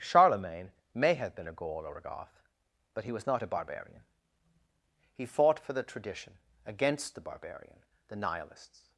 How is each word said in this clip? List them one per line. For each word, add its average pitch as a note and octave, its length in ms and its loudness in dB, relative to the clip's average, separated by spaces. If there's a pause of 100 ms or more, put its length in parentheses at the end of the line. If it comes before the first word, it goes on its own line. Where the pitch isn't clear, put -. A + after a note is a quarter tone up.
Charlemagne F#2+ 680 6 (240)
may D3 180 4
have A#2+ 220 -4
been E2+ 120 -8
a E2 60 -8
Gaul D#2+ 320 -6
or D2+ 100 -8
a D2+ 60 -12
Goth, - 420 -12 (520)
but A2 100 -6
he A#2+ 80 -8
was A2 160 -4
not C3 160 0
a G#2 40 -6
barbarian; - 560 -8 (1080)
he B2+ 120 -6
fought D3+ 340 4
for - 140 -8
the B2+ 100 -2
tradition - 540 -10 (280)
against C#3 500 -2
the - 60 -12
barbarian, - 640 -14 (240)
the A2 80 -14
nihilists. E2+ 720 -6 (120)